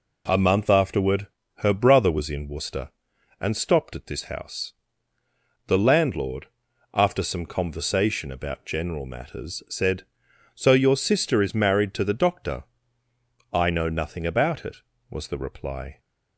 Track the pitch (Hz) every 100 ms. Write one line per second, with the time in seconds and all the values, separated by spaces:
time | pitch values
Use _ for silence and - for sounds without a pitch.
0 | _ _ - 95 92 101 - 98 95 104
1 | 95 98 104 _ _ _ 104 101 123 135
2 | 98 78 76 73 71 73 - 69 64 _
3 | _ _ _ _ 104 110 - 233 - -
4 | - - - - - - - _ _ _
5 | _ _ _ _ _ _ - 98 110 156
6 | 151 80 65 65 - _ _ _ _ -
7 | 101 - 87 87 82 - 87 78 - 95
8 | 107 - 71 65 71 67 - 78 87 78
9 | 65 62 62 62 71 - - - 95 92
10 | - _ _ _ _ - 135 131 131 135
11 | - 208 - 113 98 110 104 98 104 -
12 | 98 107 175 - - 64 - _ _ _
13 | _ _ _ _ _ 90 87 85 82 80
14 | 78 - 82 113 151 151 - - _ _
15 | _ 73 - 71 65 - 71 67 69 -
16 | _ _ _